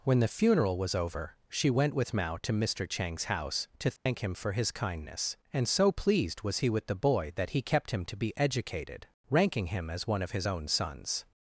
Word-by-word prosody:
When 130 Hz, -2 st, +5 dB
the 115 Hz, -2 st, +5 dB
funeral 160 Hz, -, +4 dB
was 95 Hz, 0 st, -1 dB
over, 80 Hz, -3 st, -4 dB
she 145 Hz, -, +2 dB
went 140 Hz, +3 st, +3 dB
with 125 Hz, -3 st, 0 dB
Mao 85 Hz, -8 st, -1 dB
to -, -, -3 dB
Mister 110 Hz, -3 st, 0 dB
Chang's 85 Hz, -4 st, -3 dB
house, -, -, -1 dB
to -, -, 0 dB
thank 130 Hz, -3 st, -3 dB
him 95 Hz, -3 st, -2 dB
for 100 Hz, +3 st, -4 dB
his 115 Hz, 0 st, +1 dB
kindness; 80 Hz, -4 st, -4 dB, 0.2 s
and 125 Hz, -3 st, +1 dB
so 195 Hz, -, +6 dB
pleased 200 Hz, -3 st, +1 dB
was 100 Hz, -2 st, -1 dB
he 125 Hz, -, +2 dB
with 110 Hz, -1 st, -1 dB
the 105 Hz, -, -1 dB
boy 95 Hz, -, +1 dB
that 95 Hz, -, -2 dB
he 140 Hz, -, +1 dB
kept 150 Hz, +5 st, +1 dB
him 90 Hz, -, -2 dB
to 110 Hz, +3 st, -9 dB
be 110 Hz, 0 st, -2 dB
educated, 135 Hz, -6 st, -2 dB, 0.2 s
ranking 150 Hz, -, +3 dB
him 85 Hz, -4 st, -5 dB
as 90 Hz, +3 st, -5 dB
one 105 Hz, -4 st, 0 dB
of 90 Hz, -, -6 dB
his 100 Hz, 0 st, -2 dB
own 85 Hz, -7 st, -3 dB
sons. -, -, 0 dB
105 Hz, 220 wpm, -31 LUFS, 90-130 Hz, 0.2 s, so